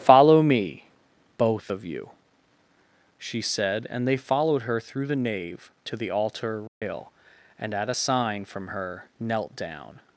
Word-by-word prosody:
"Follow 145 Hz, +4 st, +11 dB
me, 115 Hz, -, +2 dB, 0.5 s
both 110 Hz, -6 st, +1 dB
of -, -, -6 dB
you," -, -, -9 dB, 1.1 s
she 115 Hz, -, -6 dB
said, 105 Hz, +2 st, 0 dB
and 125 Hz, +1 st, -3 dB
they 135 Hz, 0 st, +3 dB
followed 135 Hz, +2 st, +1 dB
her 115 Hz, 0 st, -1 dB
through 135 Hz, +5 st, -6 dB
the 145 Hz, -, -1 dB
nave 100 Hz, -9 st, -4 dB
to -, -, -6 dB
the -, -, -5 dB
altar 110 Hz, +1 st, -3 dB
rail, 110 Hz, -, -10 dB, 0.5 s
and 110 Hz, -1 st, -6 dB
at 105 Hz, +3 st, -3 dB
a 125 Hz, -, -1 dB
sign 115 Hz, -7 st, 0 dB
from 95 Hz, -1 st, -11 dB
her 95 Hz, -2 st, -8 dB
knelt 115 Hz, -2 st, -3 dB
down. -, -, -11 dB
115 Hz, 155 wpm, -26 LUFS, 105-130 Hz, 1.1 s, Follow